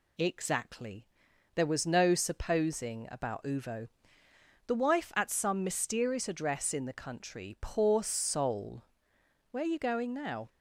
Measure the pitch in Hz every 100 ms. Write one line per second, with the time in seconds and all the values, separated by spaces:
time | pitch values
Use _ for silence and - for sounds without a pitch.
0 | _ - 175 - - 131 - - 117 98
1 | - _ _ _ _ - 160 156 170 175
2 | 180 175 - 160 - 165 160 156 120 113
3 | 113 - 123 110 139 139 123 113 113 _
4 | _ _ _ - - _ - 240 269 339
5 | - - 202 - 202 196 185 - - 226
6 | 247 262 - 160 156 139 - 147 127 -
7 | - 120 - 113 95 104 - - 214 214
8 | 208 - - 151 139 104 107 120 - _
9 | _ _ _ _ _ 254 330 330 247 233
10 | 240 254 277 113 113 _